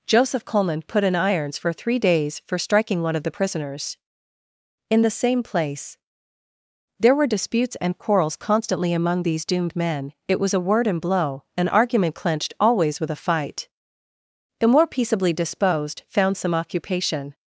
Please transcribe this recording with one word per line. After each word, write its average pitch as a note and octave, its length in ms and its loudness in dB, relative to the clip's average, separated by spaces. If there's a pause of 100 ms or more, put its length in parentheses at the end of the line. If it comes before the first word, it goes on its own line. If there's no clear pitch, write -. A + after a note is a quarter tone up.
"Joseph B3 380 2
Coleman F3+ 360 0
put G#3 220 -2
in F#3 120 2
irons E3+ 420 -2
for E3+ 160 -2
three A#3+ 260 -2
days E3 460 0
for F3+ 120 -4
striking G#3 440 0
one E3 140 -2
of D3+ 80 -2
the D#3+ 80 -4
prisoners," D3+ 680 -6 (920)
in A3+ 140 4
the A3 80 2
same B3 320 0
place. D3 540 -6 (1040)
There A#3+ 140 6
were D4 120 2
disputes A#3 540 -2
and F3+ 180 -2
quarrels F3+ 380 0
constantly F3+ 560 0
among E3+ 300 0
these D#3+ 220 -2
doomed F3+ 320 -2
men; D3+ 360 -4 (140)
it - 140 0
was G3 140 0
a F#3 60 2
word G#3+ 260 0
and F3 140 0
blow, E3+ 420 -2 (140)
an F3+ 100 0
argument G#3 480 2
clenched - 460 -4
always G3 400 2
with D#3 100 -4
a D3+ 120 -6
fight. D#3 460 -4 (920)
The A3+ 80 4
more D4+ 180 6
peaceably G3 460 0
disposed E3 720 -2
found F#3+ 300 0
some E3+ 180 -2
occupation E3 800 -4 (180)